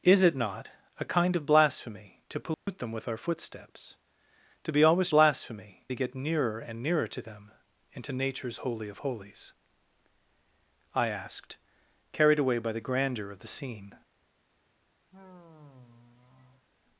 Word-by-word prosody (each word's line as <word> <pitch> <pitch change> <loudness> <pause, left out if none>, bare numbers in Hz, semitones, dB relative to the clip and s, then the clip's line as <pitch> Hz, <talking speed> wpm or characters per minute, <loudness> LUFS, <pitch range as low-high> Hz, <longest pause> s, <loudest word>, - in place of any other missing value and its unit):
Is 190 +1 +8
it 175 -5 +6
not 115 -7 -4 0.3
a - - -3
kind 180 +1 +2
of 165 -4 -2
blasphemy 130 -10 +3
to - - -4
pollute 180 +4 -7
them 120 -2 -5
with 115 -1 -8
our 115 - -3
footsteps, 170 +7 -5 0.7
to - - -4
be 150 0 +5
always 175 +3 +6
blasphemy 130 - +3
to 130 - -4
get 130 0 -3
nearer 130 -5 -1
and 115 0 -10
nearer 155 +5 0
to 125 - -6
them, 110 -2 -16 0.4
into - - -8
Nature's 130 -2 -3
Holy 110 -4 -5
of 100 - -13
Holies?"' 110 -8 -7 1.4
I - - +2
asked, - - -7 0.6
carried 150 0 +5
away 130 -4 +2
by 115 -1 -3
the 115 +1 -4
grandeur 125 -6 -2
of 95 - -17
the - - -9
scene. 110 -8 -3
130 Hz, 140 wpm, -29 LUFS, 110-155 Hz, 1.4 s, Is